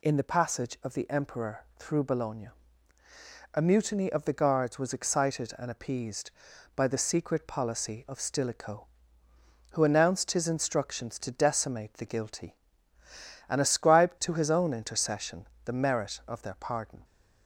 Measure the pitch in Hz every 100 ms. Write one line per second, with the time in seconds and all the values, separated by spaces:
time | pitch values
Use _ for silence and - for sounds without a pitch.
0 | 156 147 - 175 160 - 120 - 135 135
1 | - 143 139 123 110 107 - _ - 151
2 | 139 123 110 110 104 - _ _ _ _
3 | _ - - - - - 165 208 - 202
4 | 190 151 - 139 143 135 123 - 131 127
5 | - 147 139 - 120 - 143 117 - 127
6 | 113 101 - _ - - - - 135 131
7 | - 170 - 160 - - 120 113 - 110
8 | - 135 - - 127 113 - 104 - _
9 | _ _ _ _ _ _ _ - 151 151
10 | 165 190 - 180 165 160 - 156 135 -
11 | 120 - - 123 147 - 143 120 107 -
12 | 113 113 107 - 82 _ _ _ _ _
13 | - - - - - 131 139 - 160 160
14 | 175 - - 165 151 160 175 117 110 110
15 | - 104 - 85 - - - 123 135 123
16 | 101 - - 117 104 92 - 117 107 95
17 | - _ _ _